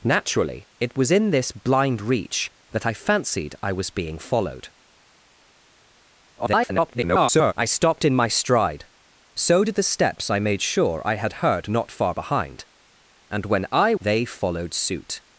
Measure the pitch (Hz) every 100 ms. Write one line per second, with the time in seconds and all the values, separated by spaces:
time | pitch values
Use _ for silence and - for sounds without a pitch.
0 | 117 180 - 120 80 62 - _ 123 -
1 | 127 190 214 143 127 104 120 131 139 117
2 | 104 127 - - - _ _ 113 117 110
3 | - 208 - 98 73 - 101 95 95 -
4 | 82 80 - 120 90 65 - _ _ _
5 | _ _ _ _ _ _ _ _ _ _
6 | _ _ _ - - 208 240 95 165 120
7 | 87 92 135 151 131 - 113 - 160 160
8 | 151 127 117 - - 120 92 73 - _
9 | _ _ _ - - 175 214 208 190 -
10 | 139 - - 101 104 101 - - 131 80
11 | 101 107 107 - 165 92 92 113 - -
12 | 92 85 - 139 73 65 - _ _ _
13 | _ _ _ 104 98 101 95 143 208 226
14 | 104 110 120 - 92 85 85 - - 90
15 | - - _